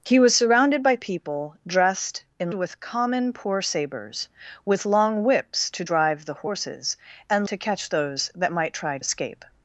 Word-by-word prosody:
He 255 -1 +5
was 245 -2 +8
surrounded 245 +5 +6
by 265 -1 +5
people 150 -7 -7
dressed 185 +1 +1 0.2
in 180 +1 -3
with 180 -4 -5
common 245 +1 -1
poor 195 -4 -3
sabres, 135 - -4 0.4
with 200 0 +1
long 210 +1 +3
whips 270 +2 +2
to 180 - -6
drive 155 -3 +1
the 150 -2 -8
horses, 205 +4 -4 0.3
and 205 -1 +2
to 205 0 -5
catch 200 -1 -3
those 140 -2 -1
that 180 -1 -1
might 165 -2 -1
try 145 -4 -4
escape. 125 - -4
190 Hz, 160 wpm, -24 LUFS, 155-230 Hz, 0.4 s, was